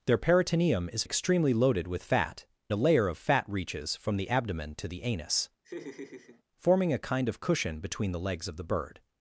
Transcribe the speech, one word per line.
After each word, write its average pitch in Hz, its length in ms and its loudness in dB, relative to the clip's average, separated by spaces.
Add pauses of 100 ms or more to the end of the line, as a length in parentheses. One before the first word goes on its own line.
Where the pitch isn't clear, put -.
Their 120 100 6
peritoneum 165 720 2
is 113 120 -4
extremely 170 500 2
loaded 113 340 2
with 90 160 -4
fat, 90 440 0 (260)
a 101 40 0
layer 123 300 4
of 82 100 -2
fat 135 320 0
reaches 87 460 -4
from 104 220 -4
the 98 120 -4
abdomen 87 480 -2
to 92 120 -8
the 87 140 -8
anus, - 480 -4 (1080)
forming 180 360 4
a 120 60 0
kind 131 300 0
of - 120 -6
cushion 80 400 -2
between 98 320 -4
the 85 80 -4
legs 92 260 -4
of 80 100 -10
the 87 80 -10
bird. 82 360 -4 (200)